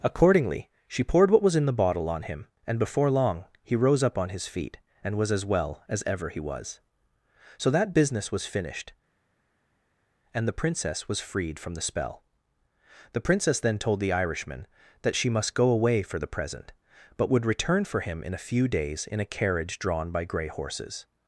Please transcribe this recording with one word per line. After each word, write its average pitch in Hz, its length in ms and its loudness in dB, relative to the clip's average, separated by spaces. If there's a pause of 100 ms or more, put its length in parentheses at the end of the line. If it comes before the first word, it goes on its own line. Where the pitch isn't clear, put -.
Accordingly 160 640 4 (180)
she - 160 -2
poured 185 260 6
what 208 140 6
was 185 120 4
in 147 120 4
the 135 60 0
bottle 90 360 2
on 80 140 -4
him, 76 240 -10 (180)
and 117 140 -2
before 139 320 2
long 113 340 2 (180)
he - 120 0
rose 131 260 4
up 127 160 2
on 90 120 -2
his 92 180 -8
feet, - 300 -6 (260)
and 104 140 -2
was 107 140 2
as 101 140 0
well 85 420 0
as 104 200 -4
ever 92 220 -2
he - 100 -6
was. 69 400 -8 (800)
So - 120 2
that 180 240 2
business 135 380 2
was - 160 -4
finished, - 460 -6 (1400)
and 113 140 -2
the 107 60 0
Princess - 560 -4
was 104 120 -2
freed 80 380 -6
from 87 160 -8
the 82 60 -8
spell. - 420 -6 (920)
The 117 80 -2
Princess 175 380 2
then 110 200 0
told 104 200 0
the 98 140 0
Irishman 80 540 -4 (360)
that 117 140 0
she 127 120 0
must 113 260 0
go 123 160 4
away 113 320 4
for - 160 -6
the 73 80 -4
present, - 460 -8 (440)
but 101 140 0
would 120 160 4
return 180 380 0
for - 160 -4
him 82 220 -8
in 92 120 -6
a - 100 -10
few 123 240 0
days 78 400 -2
in 107 100 -4
a 101 140 -4
carriage 87 480 -2
drawn 85 320 -2
by 85 120 -2
grey 82 220 -4
horses. - 600 -10 (200)